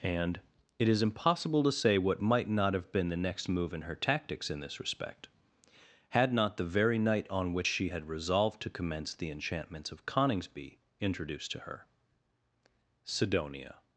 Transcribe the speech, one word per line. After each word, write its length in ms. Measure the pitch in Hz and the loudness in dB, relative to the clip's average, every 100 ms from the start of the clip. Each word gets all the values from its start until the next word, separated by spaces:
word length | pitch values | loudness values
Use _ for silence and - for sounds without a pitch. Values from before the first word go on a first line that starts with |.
And 380 | 95 85 87 87 _ _ _ _ | -2 0 -2 -4 _ _ _ _
it 100 | 113 | 4
is 140 | 107 | 4
impossible 600 | 110 - 165 175 165 151 | 2 2 0 2 2 2
to 80 | 139 | 2
say 260 | 139 117 98 | 4 4 6
what 240 | 92 90 | 4 2
might 280 | 104 120 - | 4 2 2
not 240 | 107 98 | 2 2
have 180 | 95 87 | 2 0
been 180 | 101 87 | 0 0
the 80 | 85 | 0
next 300 | 90 87 - | -2 -4 -2
move 260 | 90 85 | 0 0
in 100 | 82 | -4
her 120 | 80 | -8
tactics 540 | 78 - 143 - 73 - | -2 0 0 -4 -8 -6
in 100 | 76 | -8
this 200 | 71 - | -8 -8
respect, 480 | - - - - - _ _ _ _ - - _ _ | -8 -8 -10 -12 -20 _ _ _ _ -20 -20 _ _
had 240 | 120 127 | 2 4
not 240 | 120 104 - | 4 2 0
the 60 | |
very 340 | 87 98 113 113 | 0 4 4 4
night 300 | 110 107 - | 2 2 0
on 240 | 95 90 | -2 0
which 140 | 87 | 0
she 240 | 87 - 90 | -2 -2 -2
had 200 | 87 76 | -4 -6
resolved 540 | 80 82 92 107 - | -6 0 2 2 -2
to 80 | 107 | -10
commence 440 | - 87 78 78 | -4 -4 -4 -8
the 160 | - 82 | -8 -8
enchantments 600 | 76 - 85 - 80 - | -6 -6 -6 -6 -12 -12
of 160 | - - | -12 -2
Coningsby 720 | 131 139 98 - 73 69 - _ _ | 0 2 0 -4 -12 -14 -18 _ _
introduced 520 | 101 87 76 71 - | -2 -2 -6 -8 -8
to 80 | - | -10
her 260 | - - - _ _ _ _ _ _ _ _ _ _ _ | -10 -14 -16 _ _ _ _ _ _ _ _ _ _ _
Sidonia. 760 | - - 107 95 73 69 65 - _ | -10 -2 0 0 -2 -10 -14 -18 _